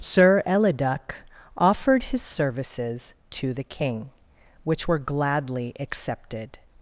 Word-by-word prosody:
Sir 190 +1 +7
Eliduc 180 -9 +1 0.5
offered 240 +8 +4
his 260 -2 0
services 125 -4 -3 0.2
to 130 -1 -4
the 135 - -7
king, 130 -3 -5 0.5
which 160 +1 -1
were 170 -3 +1
gladly 140 -3 -2
accepted. 115 -4 -6
140 Hz, 105 wpm, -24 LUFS, 125-180 Hz, 0.5 s, Sir